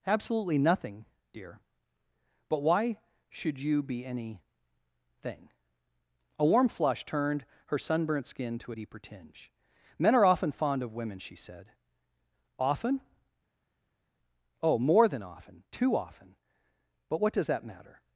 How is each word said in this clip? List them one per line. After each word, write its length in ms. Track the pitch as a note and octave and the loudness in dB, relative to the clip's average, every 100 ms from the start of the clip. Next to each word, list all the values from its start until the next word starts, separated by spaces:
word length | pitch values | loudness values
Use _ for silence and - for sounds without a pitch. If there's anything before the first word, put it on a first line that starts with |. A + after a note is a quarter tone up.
"Absolutely 520 | - G#3+ - A3+ F#3+ D3 | 0 -2 0 -2 2 2
nothing, 480 | D3 F3+ A2+ G2+ - _ _ | 4 2 -2 -12 -18 _ _
dear! 280 | G#2+ F#2 G#2 _ _ _ _ _ _ _ _ _ | -16 -16 -18 _ _ _ _ _ _ _ _ _
But 140 | D3 | 0
why 360 | D3 F#3 A#3+ G#3 _ _ _ | 4 4 2 -4 _ _ _
should 300 | - D#3+ C3+ | -6 -4 -2
you 240 | C#3+ D3 | 0 0
be 220 | C3+ B2 | 0 -6
any 380 | B2+ B2 A2+ G#2+ _ _ _ _ _ _ _ _ | -6 -6 -6 -12 _ _ _ _ _ _ _ _
thing?" 280 | A#2+ F#2+ - _ _ _ _ _ _ _ _ - | -10 -10 -18 _ _ _ _ _ _ _ _ 0
A 60 | |
warm 220 | D#3 A3 C4 | 4 6 4
flush 380 | - D3 A#2 | 2 0 0
turned 400 | - D3+ C#3+ D3 - _ - | -2 -2 0 -2 -6 _ -4
her 100 | C#3+ | -4
sunburnt 480 | - D#3+ D#3 D3 | 0 0 0 -2
skin 320 | B2+ - A#2+ A#2 | -4 -8 -6 -6
to 120 | - | -8
a 60 | |
deeper 260 | A2+ G#2+ G#2+ | -10 -10 -14
tinge. 520 | - G2 D#2+ - - _ _ _ _ - | -16 -18 -18 -20 -20 _ _ _ _ 2
"Men 160 | F3 | 4
are 100 | B3 | 6
often 280 | F#3+ F#3 D#3+ | 6 4 0
fond 300 | - D3 C#3 | -2 -2 -2
of 100 | A#2+ | -4
women" 260 | A2+ A2+ G2 | -6 -8 -8
she 160 | - | -12
said. 380 | F#2 - F2+ F#2+ _ _ _ _ _ _ _ _ - | -14 -14 -16 -18 _ _ _ _ _ _ _ _ -2
"Often? 420 | C3 C#3+ A#3+ C4+ _ _ _ _ _ _ _ _ _ _ _ _ _ _ _ _ | 0 0 -2 -4 _ _ _ _ _ _ _ _ _ _ _ _ _ _ _ _
Oh, 160 | D#3+ A#2+ | 0 2
more 300 | C3 F#3+ A3+ | 4 4 4
than 140 | C3+ | 0
often! 420 | F#2+ F2 - F#2 _ | -10 -14 -20 -20 _
Too 240 | - C4 | -2 0
often! 420 | D#3+ F2+ - - - _ _ _ _ _ _ _ | 0 -4 -14 -20 -20 _ _ _ _ _ _ _
But 100 | E3 | 0
what 140 | G#3 | 0
does 140 | G#3 D#3+ | 0 0
that 180 | B2+ A#2+ | -2 -4
matter?" 360 | F#2 - - _ | -16 -20 -20 _